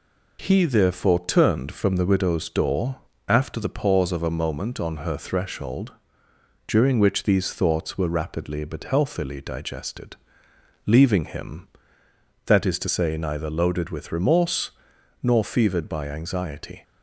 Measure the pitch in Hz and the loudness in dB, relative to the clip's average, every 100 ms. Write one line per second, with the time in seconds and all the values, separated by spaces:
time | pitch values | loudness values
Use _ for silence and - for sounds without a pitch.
0 | _ _ _ - - 190 170 120 92 - | _ _ _ -16 2 2 4 4 4 4
1 | 98 87 - 175 135 78 67 - 101 92 | 2 2 2 4 4 2 -6 -2 0 2
2 | 92 98 92 82 - - 73 71 127 131 | 2 2 2 0 -2 -2 0 0 -2 -6
3 | _ _ - 113 135 - 104 - 101 95 | _ _ 0 0 2 -6 -6 -2 2 2
4 | 90 85 82 82 80 73 107 123 85 78 | 2 0 -2 0 -2 -2 -6 -4 -4 -4
5 | 80 76 - 92 90 - 69 69 117 - | -4 -4 -2 -4 -4 -8 -8 -6 -8 -14
6 | _ _ _ _ _ _ - 110 135 123 | _ _ _ _ _ _ 0 2 4 4
7 | 101 - - 95 - - 90 80 - - | 4 2 2 2 0 0 0 0 -4 -4
8 | 87 82 82 - 73 73 76 78 - 139 | -2 0 -4 -8 -6 -6 -6 -8 -2 -2
9 | 143 - 69 69 67 67 - 67 - - | -2 -4 -6 -8 -8 -8 -8 -10 -12 -14
10 | - - _ _ _ _ _ _ - 120 | -18 -20 _ _ _ _ _ _ 4 6
11 | 135 101 78 - 52 80 - _ _ _ | 6 4 0 -8 -10 -12 -16 _ _ _
12 | _ _ _ _ - 101 95 85 92 - | _ _ _ _ 2 2 2 -2 -4 -2
13 | 82 80 78 76 76 78 90 90 82 76 | 0 0 -4 -4 -4 0 2 0 -4 -6
14 | - 82 98 175 170 - - _ _ _ | -6 -2 2 2 2 -4 -8 _ _ _
15 | _ _ 123 120 104 - 107 90 78 78 | _ _ 0 2 2 2 2 0 -4 -6
16 | 73 73 82 90 87 71 - - _ _ | -4 -6 -4 -4 -4 -8 -14 -16 _ _